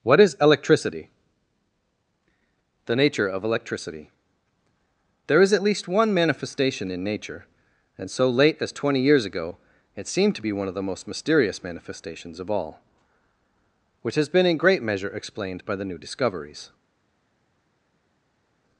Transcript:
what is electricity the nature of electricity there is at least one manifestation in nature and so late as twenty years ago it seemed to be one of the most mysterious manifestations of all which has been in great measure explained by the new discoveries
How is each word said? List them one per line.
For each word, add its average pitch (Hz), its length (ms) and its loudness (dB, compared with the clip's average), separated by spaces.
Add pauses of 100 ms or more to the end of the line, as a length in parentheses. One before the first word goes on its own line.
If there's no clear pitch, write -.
what 131 160 6
is 196 220 6
electricity 139 680 2 (1800)
the 117 100 -2
nature 135 320 2
of 95 160 -4
electricity 101 680 -6 (1160)
there 156 140 4
is 196 120 6
at 185 80 2
least 202 280 -2
one 214 240 2
manifestation 135 760 -2
in 90 140 -6
nature 95 440 -8 (500)
and 95 120 -10
so 131 200 0
late 143 320 4
as 110 100 -4
twenty 139 300 0
years 135 240 4
ago 87 320 -6 (400)
it 101 100 -10
seemed 196 300 0
to - 40 -12
be 107 140 -4
one 98 140 -2
of 90 80 -8
the 98 80 -4
most 95 240 -8
mysterious 113 560 0
manifestations 85 760 -12
of 92 120 -8
all 85 280 -4 (1200)
which 117 100 -6
has 151 160 0
been 180 160 4
in 170 140 2
great 165 240 4
measure 101 260 -2
explained 95 560 -8
by 104 100 -4
the 98 100 -6
new 90 120 -8
discoveries 87 720 -6 (2000)